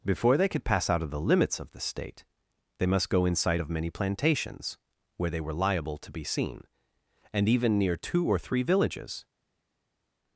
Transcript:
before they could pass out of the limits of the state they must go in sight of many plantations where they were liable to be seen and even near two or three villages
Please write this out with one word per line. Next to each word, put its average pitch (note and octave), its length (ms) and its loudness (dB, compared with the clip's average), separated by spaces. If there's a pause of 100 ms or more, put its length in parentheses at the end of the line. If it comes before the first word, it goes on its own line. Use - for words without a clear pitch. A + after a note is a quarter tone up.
before A#2 320 2
they F#3 140 2
could - 140 -4
pass G2 260 0
out E2+ 140 2
of D2 80 -4
the D2 80 -4
limits D#3+ 400 2
of C#2 120 -12
the - 80 -18
state - 440 -10 (560)
they F#2 80 2
must F#2 220 2
go F#2 160 4
in F2+ 100 2
sight E2+ 260 0
of D2+ 100 -4
many E2 220 -2
plantations - 840 -2 (400)
where E2+ 140 0
they D#2+ 100 -4
were D#2 120 -6
liable E2 440 0
to - 140 -14
be D#2+ 120 -8
seen C#2 400 -4 (680)
and G2+ 160 2
even A#2 280 4
near F#2 200 2
two F3 280 -2
or G#2 140 2
three B2+ 240 -2
villages C#3 640 -2 (1120)